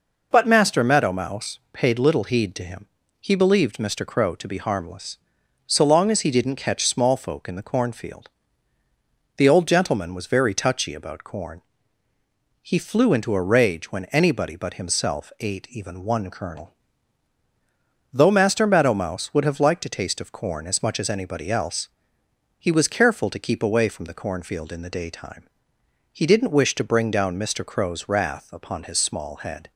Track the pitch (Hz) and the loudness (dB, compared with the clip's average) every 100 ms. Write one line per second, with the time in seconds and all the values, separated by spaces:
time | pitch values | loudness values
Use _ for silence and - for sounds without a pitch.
0 | _ _ _ 262 277 226 208 - 120 143 | _ _ _ 4 6 4 6 2 4 4
1 | 113 92 90 101 - - _ - 135 117 | 4 -2 -6 -8 -10 -14 _ -2 0 4
2 | 135 147 101 120 101 - 90 92 104 _ | 2 2 0 -2 -2 -6 -12 -14 -18 _
3 | _ _ - 190 190 202 127 - 104 - | _ _ -2 2 4 4 2 -2 -6 -4
4 | 101 - 98 82 - 95 113 98 85 95 | -4 0 0 -2 -8 -6 -2 -4 -4 -14
5 | - - _ _ _ _ - - 147 156 | -14 -16 _ _ _ _ -4 2 6 6
6 | 202 214 160 123 123 131 - 98 - - | 4 2 2 2 0 -4 -4 -2 -2 2
7 | 123 131 - 73 - 90 - 131 120 - | 2 2 -4 -10 -8 -12 -4 -2 -2 -6
8 | - - - _ _ _ _ _ _ _ | -14 -14 -20 _ _ _ _ _ _ _
9 | _ _ _ - 139 165 160 170 185 120 | _ _ _ 4 6 6 6 2 2 -2
10 | 85 90 - 127 127 95 131 - - 73 | -4 -10 0 2 2 0 0 -2 -6 -8
11 | 80 78 - 104 82 82 _ _ _ _ | -10 -12 -12 -10 -10 -12 _ _ _ _
12 | _ _ _ _ _ _ - 180 - 214 | _ _ _ _ _ _ -4 -4 0 2
13 | 254 131 110 98 90 120 113 82 - 101 | 4 2 2 -2 4 4 4 0 -8 -10
14 | 92 147 175 110 80 82 90 - 90 - | -2 2 2 0 -6 -6 -8 -6 -4 -2
15 | - 73 - - 110 95 - 113 90 90 | -2 -4 -10 -8 -6 -6 -10 -12 -12 -10
16 | 95 117 95 - 92 78 80 _ _ _ | -4 -2 -4 -8 -10 -10 -16 _ _ _
17 | _ _ _ _ _ _ _ _ _ _ | _ _ _ _ _ _ _ _ _ _
18 | _ 120 165 208 196 - 214 185 135 101 | _ 4 6 6 2 2 4 4 4 2
19 | 85 92 - 147 143 135 147 170 - - | -2 -6 -2 0 0 2 2 2 -6 -6
20 | 92 - - - 104 78 82 - 113 - | -4 -6 -10 -8 -6 -6 -4 -2 -2 -2
21 | 104 101 92 87 80 113 82 - - _ | -4 -4 -6 -8 -2 -2 -2 -6 -10 _
22 | _ _ _ _ _ _ - 160 - - | _ _ _ _ _ _ 0 2 2 0
23 | 240 - 104 - - 117 107 113 110 - | -2 0 -6 -6 -4 -2 0 0 0 -4
24 | - - 110 92 - 87 80 85 87 90 | -12 -8 -6 -8 -8 -10 -8 -12 -8 -8
25 | 85 - - - _ _ _ _ _ _ | -8 -10 -16 -18 _ _ _ _ _ _
26 | _ - 160 226 240 147 131 - 107 117 | _ -6 2 2 4 2 2 -2 0 0
27 | 113 104 95 90 107 - 95 - 92 85 | 2 0 0 -2 -6 -6 -6 -4 -4 -4
28 | - 101 82 73 _ 85 - 87 80 78 | -2 -2 -2 -6 _ -20 -10 -10 -6 -4
29 | - 92 73 73 98 76 80 | -4 -6 -8 -10 -10 -10 -14